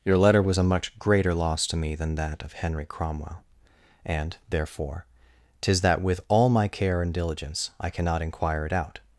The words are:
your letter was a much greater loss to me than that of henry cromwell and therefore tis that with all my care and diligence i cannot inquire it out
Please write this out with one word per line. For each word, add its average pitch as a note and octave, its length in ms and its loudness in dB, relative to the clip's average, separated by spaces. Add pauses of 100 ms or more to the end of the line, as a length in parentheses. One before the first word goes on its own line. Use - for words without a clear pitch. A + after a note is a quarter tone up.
your F#2+ 140 4
letter G2+ 240 8
was F#2+ 160 2
a F#2 60 2
much F#2 340 0
greater G2 360 2
loss E2 340 -2
to - 80 -4
me D#2 180 -2
than D#2+ 220 -4
that D#2 260 -6
of - 120 -14
henry D#2+ 320 -6
cromwell D#2+ 580 -8 (600)
and D#2+ 320 -4 (120)
therefore D#2 560 -4 (540)
tis F#2 220 2
that F2 200 4
with F#2 280 0
all A2+ 180 4
my A2 200 2
care F2+ 340 -2
and F2 120 -2
diligence E2 680 -6
i E2 100 -6
cannot E2 320 -2
inquire D#2+ 440 -4
it D2+ 60 -4
out E2+ 280 -4 (180)